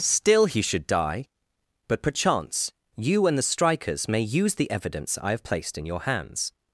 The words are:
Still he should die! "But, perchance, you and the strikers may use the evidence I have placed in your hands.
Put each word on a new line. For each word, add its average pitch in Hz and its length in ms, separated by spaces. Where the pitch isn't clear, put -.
Still 220 440
he 131 160
should 87 260
die! 85 400
"But, 113 140
perchance, - 720
you 185 320
and 151 100
the 127 60
strikers - 640
may 110 140
use 160 340
the - 160
evidence 82 500
I 98 100
have 113 140
placed - 340
in 78 80
your 87 160
hands. 107 500